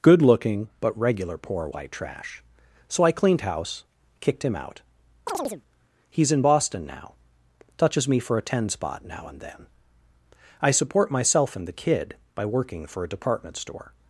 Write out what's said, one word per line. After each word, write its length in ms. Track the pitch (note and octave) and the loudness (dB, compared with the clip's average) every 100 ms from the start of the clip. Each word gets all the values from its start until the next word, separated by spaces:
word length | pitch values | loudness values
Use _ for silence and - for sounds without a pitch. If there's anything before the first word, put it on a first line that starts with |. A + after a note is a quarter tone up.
Good 200 | D#3+ F3 | 8 8
looking, 440 | C3+ A2+ A2+ G#2 A2 _ | 8 6 2 -6 -8 _
but 180 | A2+ G#2+ | -6 -2
regular 400 | A#2 G#2 F2+ E2 | -2 -2 -6 -10
poor 300 | - F2+ D#2 | -8 -8 -6
white 240 | D2 C#2+ | -10 -14
trash. 520 | - F2+ - - - _ _ _ _ _ | -12 -12 -12 -16 -18 _ _ _ _ _
So 160 | - | 2
I 80 | E3 | 2
cleaned 300 | E3 G3 F3+ | 4 2 2
house 420 | G2 D#2+ E2+ - _ _ _ _ | -2 -6 -8 -12 _ _ _ _
kicked 260 | - - | -4 -2
him 100 | C#3 | -4
out. 260 | F2+ C2+ - _ _ _ _ - F#4+ - F3+ _ _ _ _ _ | -4 -10 -18 _ _ _ _ -8 4 4 4 _ _ _ _ _
He's 240 | - C#3+ | 2 4
in 100 | D3 | 4
Boston 460 | C#3 D3 - F#2+ D2 | 4 4 2 -6 -10
now. 260 | C#2+ - _ _ _ _ _ - - | -14 -18 _ _ _ _ _ -20 0
Touches 320 | D#3+ - C3 | 2 2 0
me 80 | B2+ | 0
for 220 | - A2+ | 0 -4
a 40 | |
ten 260 | - B2 G#2+ | -2 -4 -4
spot 360 | - D2+ - | -4 -8 -8
now 220 | - - - | -14 -14 -14
and 120 | - | -16
then. 280 | - - - _ _ _ _ _ _ _ _ _ | -16 -18 -20 _ _ _ _ _ _ _ _ _
I 80 | C#3+ | 2
support 400 | C3+ C3+ G3 G#3 | 2 0 0 0
myself 440 | C3 - D#3+ C#3 | 0 2 2 0
and 120 | G2 E2+ | -4 -10
the 60 | |
kid 420 | - - B2 - - _ - | -6 -2 -2 -2 -14 _ -8
by 100 | G#2 | -2
working 400 | B2 B2+ E2+ D2+ | -2 -4 -10 -10
for 180 | F#2 | -8
a 60 | F2 | -8
department 480 | F#2+ C3 A2+ E2 - | -6 -4 -4 -6 -14
store. 340 | - - - _ | -14 -16 -18 _